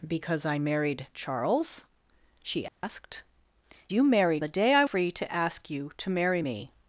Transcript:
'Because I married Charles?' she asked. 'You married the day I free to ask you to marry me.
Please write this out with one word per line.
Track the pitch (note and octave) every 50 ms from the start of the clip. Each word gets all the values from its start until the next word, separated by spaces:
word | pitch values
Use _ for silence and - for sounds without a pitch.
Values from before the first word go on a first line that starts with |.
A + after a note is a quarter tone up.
| -
'Because | D#3 E3+ D#3+ - - E3+ D3+ D#3
I | D#3 D3
married | D3 D3 D3 D3+ D3+ D3 D3 C#3+ D3 C3+ - _
Charles?' | - - - C3 B2+ - D#3+ A3 D4 E4 - - - - _ _ _ _ _ _ _ _ _ _ _
she | _ - - D#3 A2
asked. | - _ _ - G#3+ - - - _ - - - _ _ _ _ _ _ _ _ _ - _ _ -
'You | F3+ A3+
married | C#4 C#4+ B3 G#3 F#3+ E3+ D#3+ D3+
the | D3+
day | D3+ D3+ F#3+ G#3 B3 C#4
I | C#4+ C#4+
free | C#4 - F#3 F3+ F3
to | - - - -
ask | - E3+ E3+ E3 - - - -
you | D3+ C#3 C#3+ D3 -
to | - - F#3+
marry | F#3 F3 F3 F#3 F#3 F3
me. | D#3+ C3+ A#2 G#2 B2+ - _ _ _